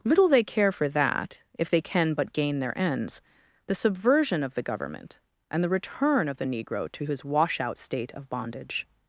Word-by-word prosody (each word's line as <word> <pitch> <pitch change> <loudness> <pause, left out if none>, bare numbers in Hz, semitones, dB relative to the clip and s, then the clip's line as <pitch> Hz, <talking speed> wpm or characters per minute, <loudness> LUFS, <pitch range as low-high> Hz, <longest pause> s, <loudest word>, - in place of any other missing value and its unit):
"Little 330 +11 +7
they 270 -8 +7
care 205 -2 +3
for 150 -5 -1
that, 145 0 0 0.2
if 165 +1 -1
they 170 -2 +4
can 160 -2 +1
but 145 -2 -2
gain 145 -2 0
their 125 -3 -3
ends, 180 -7 -2 0.5
the 195 - 0
subversion 225 - +3
of 135 -2 -4
the 125 - -2
Government, - - -7 0.3
and 160 +3 +1
the 175 - +1
return 225 - +1
of 140 -1 -4
the - - -4
negro 120 -4 -4
to 145 - -7
his 145 -3 -4
washout 145 -4 +1
state 120 0 -6
of 140 -1 -14
bondage." 120 -2 -5
155 Hz, 190 wpm, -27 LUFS, 140-195 Hz, 0.5 s, Little